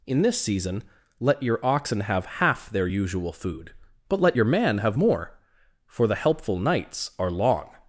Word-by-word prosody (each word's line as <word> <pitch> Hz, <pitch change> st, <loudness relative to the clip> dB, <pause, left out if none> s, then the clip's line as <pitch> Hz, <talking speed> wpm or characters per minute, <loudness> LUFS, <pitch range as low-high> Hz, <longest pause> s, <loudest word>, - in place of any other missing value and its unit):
In 135 Hz, +6 st, +2 dB
this 240 Hz, +1 st, +2 dB
season 95 Hz, 0 st, -3 dB, 0.4 s
let 140 Hz, +3 st, +2 dB
your 115 Hz, -2 st, +1 dB
oxen 130 Hz, -3 st, +1 dB
have 95 Hz, -3 st, -3 dB
half -, -, +2 dB
their 95 Hz, -2 st, 0 dB
usual 90 Hz, -2 st, -3 dB
food, -, -, -9 dB, 0.3 s
but 195 Hz, -1 st, 0 dB
let 175 Hz, -8 st, +5 dB
your 115 Hz, -3 st, +4 dB
man 105 Hz, -3 st, +3 dB
have 105 Hz, 0 st, 0 dB
more; -, -, +1 dB, 0.5 s
for 120 Hz, -, +1 dB
the 105 Hz, -3 st, +1 dB
helpful 155 Hz, -, 0 dB
nights -, -, -1 dB
are 90 Hz, 0 st, -1 dB
long. 85 Hz, -, +1 dB
110 Hz, 175 wpm, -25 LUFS, 95-135 Hz, 0.5 s, let